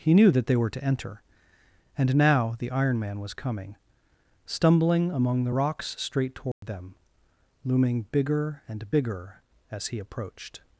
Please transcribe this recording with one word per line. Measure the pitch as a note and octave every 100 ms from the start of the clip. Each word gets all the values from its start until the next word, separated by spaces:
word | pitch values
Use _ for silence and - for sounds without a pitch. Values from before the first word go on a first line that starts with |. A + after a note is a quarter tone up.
He | D#3
knew | F3 A3
that | B2+ B2
they |
were | B2 A#2
to | -
enter, | C3+ C3+ G#2 G#2+ _ _ _ _ _ _ _
and | - C3
now | C#3 D3 C#3+ A2+ A#2
the | A#2
Iron | B2+ C3+ A#2+
Man | G#2 G2+
was | G2+
coming | - C3 G#2+ F#2+ G2+ _ _ _ _ _ _ -
stumbling | - E3 E3 E3 E3+ F3
among | D3+ B2 B2+
the | B2
rocks | B2 C#3+ D#3 - -
straight | - C#3 C3 -
toward | C3 - G#2+
them, | F#2+ F2+ - _ _ _ _ _ _ B2+
looming | C3 B2 A#2+ G#2
bigger | C#3+ C#3 D3+ D3+ D3 -
and | A2 G#2
bigger | D3+ B2 F#2+ F#2 - _ _ _
as | G#2 -
he | A2+
approached. | A2+ - G2 - - - _